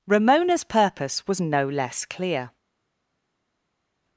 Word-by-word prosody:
Ramona's 280 Hz, -, +4 dB
purpose 185 Hz, -11 st, 0 dB
was 195 Hz, -1 st, 0 dB
no 145 Hz, -5 st, 0 dB
less 135 Hz, -4 st, -4 dB
clear. 165 Hz, -10 st, -5 dB
185 Hz, 85 wpm, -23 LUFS, 140-215 Hz, -, Ramona's